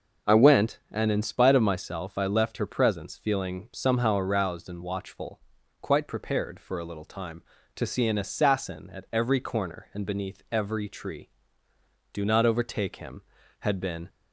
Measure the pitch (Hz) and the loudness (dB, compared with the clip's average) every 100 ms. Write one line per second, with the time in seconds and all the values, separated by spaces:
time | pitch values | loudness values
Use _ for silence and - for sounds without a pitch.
0 | _ _ - 110 139 123 110 - _ 107 | _ _ 4 8 10 8 4 -2 _ -2
1 | 110 104 107 - 127 139 107 92 - 85 | 0 0 -2 2 4 6 4 0 -4 -8
2 | 92 - 98 104 110 - 101 - 127 85 | -6 -4 0 0 0 -2 -6 2 2 2
3 | 80 - 110 101 92 92 95 - 135 123 | -10 -6 -2 0 -2 -6 -10 -2 0 2
4 | 120 101 95 98 95 87 - 87 87 92 | 2 2 2 0 0 -4 -10 -10 -6 -8
5 | - - 78 - - _ _ _ - 143 | -8 -12 -12 -12 -20 _ _ _ -2 0
6 | 151 113 - 135 85 92 _ 90 85 78 | 0 -10 -4 -4 -4 -10 _ -6 -6 -10
7 | 78 - 90 82 _ _ _ - 113 - | -12 -10 -10 -12 _ _ _ -6 -4 0
8 | 113 104 98 - 143 135 - 85 90 92 | 0 0 -4 0 2 2 -2 -12 -12 -14
9 | - 113 117 135 135 117 90 - - 104 | -4 -4 0 -2 0 -4 -4 -8 -10 -6
10 | 98 101 98 - _ 113 101 110 104 - | -4 -4 -6 -8 _ -4 -2 -4 -6 -8
11 | 98 76 76 _ _ _ _ _ _ _ | -10 -10 -14 _ _ _ _ _ _ _
12 | _ - 101 113 117 113 117 - 98 - | _ -4 2 4 4 2 -2 -2 -4 -6
13 | 71 69 _ _ _ _ 104 98 92 82 | -12 -12 _ _ _ _ -2 -2 -2 -4
14 | 85 _ _ | -10 _ _